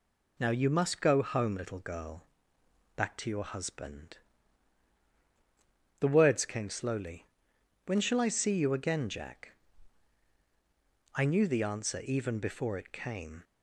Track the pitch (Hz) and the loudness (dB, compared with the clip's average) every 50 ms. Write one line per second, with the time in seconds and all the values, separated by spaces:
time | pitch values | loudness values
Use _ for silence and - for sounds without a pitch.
0 | _ _ _ _ _ _ _ _ 131 117 120 123 135 139 147 170 175 - - - | _ _ _ _ _ _ _ _ 0 0 2 4 2 4 4 4 2 0 -2 2
1 | - 160 139 135 139 - - 131 120 110 101 95 90 - 98 92 - - 85 85 | 4 4 6 6 2 2 0 0 0 0 -2 -4 -6 -8 -10 -10 -8 -8 -8 -8
2 | 82 78 76 82 - _ _ _ _ _ _ _ _ _ _ _ _ _ _ - | -8 -10 -12 -14 -16 _ _ _ _ _ _ _ _ _ _ _ _ _ _ -2
3 | 107 - - - - 117 104 101 98 - - 98 90 - _ - 73 71 71 71 | -2 -2 -2 -8 -6 -4 -4 -4 -6 -6 -8 -8 -8 -8 _ -10 -12 -12 -12 -14
4 | 78 - - - _ _ _ _ _ _ _ _ _ _ _ _ _ _ _ _ | -16 -18 -20 -20 _ _ _ _ _ _ _ _ _ _ _ _ _ _ _ _
5 | _ _ _ _ _ _ _ _ _ _ _ _ _ _ _ _ _ _ _ _ | _ _ _ _ _ _ _ _ _ _ _ _ _ _ _ _ _ _ _ _
6 | 143 139 139 156 160 147 120 - - - - 117 107 98 - - - 120 117 107 | 0 6 8 8 8 8 6 4 -2 -4 -4 -6 -6 -4 -6 -4 -4 -2 -2 -2
7 | 95 85 85 87 - _ _ _ _ _ _ _ _ _ _ _ _ - 185 208 | -4 -8 -10 -14 -18 _ _ _ _ _ _ _ _ _ _ _ _ 0 2 2
8 | 196 - 240 247 240 220 - - - 208 202 185 147 135 135 135 135 160 160 156 | 2 2 2 2 2 2 0 0 0 0 2 2 2 2 2 2 0 0 0 0
9 | 127 101 - 85 76 64 62 _ - - - _ _ _ _ - - - _ _ | -2 -4 -4 -6 -8 -10 -12 _ -20 -20 -20 _ _ _ _ -20 -20 -20 _ _
10 | _ _ _ _ _ _ _ _ _ _ _ _ _ _ _ _ _ _ _ _ | _ _ _ _ _ _ _ _ _ _ _ _ _ _ _ _ _ _ _ _
11 | _ _ - - 139 139 160 202 220 180 131 113 107 104 104 104 107 - - 90 | _ _ -2 0 2 4 4 4 4 4 2 0 0 0 -2 -4 -4 -6 -6 -6
12 | - 127 131 135 120 123 117 107 104 107 - - 135 113 101 92 - - - - | -4 -2 -2 -2 0 -2 -2 -2 -2 -4 -4 -4 -4 -4 -4 -4 -8 -10 -14 -10
13 | - 123 113 95 80 78 80 85 - _ _ _ | -8 -8 -8 -8 -10 -12 -14 -16 -16 _ _ _